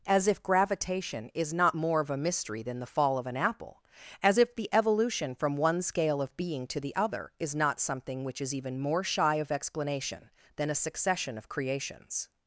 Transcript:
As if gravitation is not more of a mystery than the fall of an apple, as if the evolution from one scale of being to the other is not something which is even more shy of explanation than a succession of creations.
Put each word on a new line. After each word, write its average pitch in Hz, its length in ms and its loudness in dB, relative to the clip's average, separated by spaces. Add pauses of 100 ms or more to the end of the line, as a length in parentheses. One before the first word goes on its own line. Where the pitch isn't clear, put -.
As 190 220 4
if 202 140 2
gravitation 185 920 0
is 156 200 -2
not 175 220 4
more 160 260 2
of 143 100 0
a 135 80 -2
mystery 139 440 -4
than 123 180 -6
the 123 60 -6
fall 139 320 2
of 123 80 -4
an 123 100 -6
apple, - 480 -4 (380)
as 202 180 6
if 240 160 6
the 220 180 -6
evolution 214 640 2
from 143 220 0
one 160 260 2
scale 151 400 2
of 131 140 -4
being 156 320 -4
to - 120 -4
the 139 140 -6
other 180 460 -4
is 147 160 -4
not 147 240 2
something 131 440 -4
which 131 160 -6
is 139 140 -4
even 131 260 -6
more 151 220 0
shy 160 340 2
of 151 140 -2
explanation 143 800 -4 (260)
than 147 140 -2
a 143 60 -2
succession 156 600 -2
of 107 120 -12
creations. - 840 -6 (160)